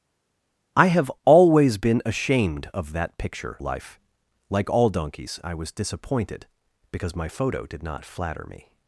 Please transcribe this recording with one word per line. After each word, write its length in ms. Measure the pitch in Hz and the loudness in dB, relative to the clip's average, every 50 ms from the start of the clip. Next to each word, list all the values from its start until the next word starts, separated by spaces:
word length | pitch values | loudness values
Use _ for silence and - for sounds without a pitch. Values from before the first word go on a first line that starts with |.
| _ _ _ _ _ _ _ _ _ _ _ _ _ _ _ | _ _ _ _ _ _ _ _ _ _ _ _ _ _ _
I 120 | 135 165 185 | 2 4 4
have 220 | 170 175 143 127 - _ _ | 4 2 0 0 -8 _ _
always 540 | 135 147 175 185 170 156 151 143 131 110 95 | 8 8 10 10 8 8 6 6 4 2 2
been 240 | - 117 117 120 - | 0 2 2 2 0
ashamed 640 | 113 107 - - - 135 127 107 85 76 71 69 - - | -2 -6 -4 -2 0 2 2 2 0 -2 -6 -10 -8 -8
of 180 | 101 80 76 78 | -8 -8 -6 -6
that 220 | 82 85 - _ | -6 -6 -6 _
picture 420 | - - - - - - 60 55 _ | -8 -8 -8 -8 -10 -12 -12 -12 _
life. 420 | 71 69 64 65 - - - _ _ _ _ _ _ _ _ _ _ _ | -6 -6 -6 -6 -10 -16 -20 _ _ _ _ _ _ _ _ _ _ _
Like 180 | 98 101 101 - | -2 -2 -2 0
all 220 | - 120 120 113 | 2 2 2 2
donkeys, 480 | 90 92 78 73 - - 62 - - - - | 2 -2 -4 -4 -8 -12 -14 -14 -14 -12 -10
I 100 | 85 85 | -10 -8
was 160 | 80 82 - | -8 -10 -10
disappointed 800 | _ - 104 - - - - - 139 123 101 - - - - _ _ _ _ _ _ _ _ _ | _ -8 -8 -8 -8 -12 -8 -4 -4 -4 -4 -6 -10 -16 -16 _ _ _ _ _ _ _ _ _
because 240 | - - - 87 87 | -10 -8 -8 -6 -6
my 140 | 90 80 78 | -6 -8 -8
photo 400 | - - 135 131 92 65 57 - | -6 -4 -4 -4 -4 -6 -10 -10
did 160 | - 73 80 | -14 -12 -10
not 200 | 80 73 65 - | -10 -10 -10 -12
flatter 400 | - - - 90 82 76 - - 50 | -14 -10 -8 -8 -8 -8 -10 -14 -16
me. 240 | 50 - _ _ _ _ _ | -18 -20 _ _ _ _ _